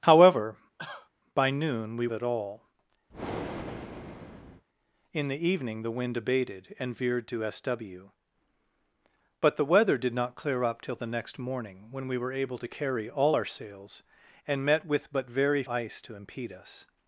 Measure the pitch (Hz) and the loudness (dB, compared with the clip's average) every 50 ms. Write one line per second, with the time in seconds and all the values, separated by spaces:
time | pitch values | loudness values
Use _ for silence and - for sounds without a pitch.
0 | - 170 160 160 175 185 143 117 107 113 110 - _ _ _ _ - - - - | 10 10 12 12 12 12 10 6 -2 -2 -8 -12 _ _ _ _ -12 -12 -12 -16
1 | - _ _ _ _ _ _ 143 135 135 139 143 160 156 127 113 110 110 113 117 | -18 _ _ _ _ _ _ 2 2 4 2 0 0 0 0 -2 -4 -4 -2 -2
2 | 120 120 117 107 120 123 120 113 104 101 104 - _ _ _ _ _ _ _ _ | -2 -2 -2 -2 -2 -2 -2 -2 -4 -6 -8 -12 _ _ _ _ _ _ _ _
3 | _ _ - - - - - - - - - - - - - - - - - - | _ _ -14 -12 -8 -8 -6 -6 -6 -8 -8 -10 -10 -10 -10 -12 -12 -12 -14 -14
4 | - - - - - - - - - - - - _ _ _ _ _ _ _ _ | -14 -16 -16 -16 -18 -18 -18 -20 -20 -20 -20 -20 _ _ _ _ _ _ _ _
5 | _ _ - 156 143 139 135 151 170 170 190 165 135 117 110 110 110 117 113 123 | _ _ -4 -4 -2 -2 -2 0 0 0 0 0 -2 -4 -6 -4 -4 -4 -2 -2
6 | 123 123 117 117 107 120 127 131 127 - 101 95 92 - - - 131 127 117 - | -4 -2 -2 -2 0 2 2 2 0 -2 -6 -14 -16 -18 -10 -8 -8 -8 -4 -2
7 | 123 123 123 123 110 - 123 113 110 107 - - - 131 123 113 113 98 90 90 | -2 0 0 -2 -4 -6 -6 -4 -4 -4 -6 -4 -4 -4 -4 -4 -6 -12 -14 -16
8 | 95 98 _ _ _ _ _ _ _ _ _ _ _ _ _ _ _ _ _ _ | -18 -20 _ _ _ _ _ _ _ _ _ _ _ _ _ _ _ _ _ _
9 | _ _ _ _ _ _ _ _ - 151 - - 147 139 165 202 226 208 147 120 | _ _ _ _ _ _ _ _ 2 2 4 2 2 4 6 4 6 4 0 0
10 | 120 123 117 123 123 123 - - - 151 131 127 123 117 117 - - - 123 - | 0 -2 0 -2 -4 -4 -6 -6 -4 -2 0 0 0 -2 -2 -4 -8 -8 -8 -6
11 | 123 113 117 117 110 - - - 123 127 131 127 117 101 95 95 104 110 131 135 | -6 -4 -4 -6 -6 -6 -10 -8 -8 -6 -6 -6 -8 -10 -14 -18 -18 -12 -10 -8
12 | 135 131 127 123 120 127 131 135 135 131 127 117 - 117 - - 151 135 131 117 | -6 -4 -4 -4 -4 -4 -4 -4 -4 -4 -4 -8 -8 -10 -6 -4 -4 -2 -2 -2
13 | 107 113 - 143 135 151 156 123 104 - - - 120 104 101 98 98 101 - - | -4 -6 0 2 4 4 4 2 0 -2 -6 -10 -10 -12 -12 -14 -16 -16 -18 -18
14 | _ _ _ _ - - - - _ - 143 139 135 147 151 160 - 156 147 143 | _ _ _ _ -20 -20 -20 -14 _ -4 -2 0 4 2 2 2 2 0 -2 -2
15 | - - - 139 123 123 117 135 139 143 147 143 127 131 120 123 117 107 - - | -2 -2 -4 -4 -4 -2 0 0 2 2 2 0 -2 -2 -4 -4 -4 -4 -10 -12
16 | - - 113 101 104 - - 135 123 104 92 92 - - - - - _ _ _ | -12 -14 -14 -14 -14 -12 -10 -8 -8 -8 -10 -14 -14 -14 -16 -16 -16 _ _ _
17 | _ | _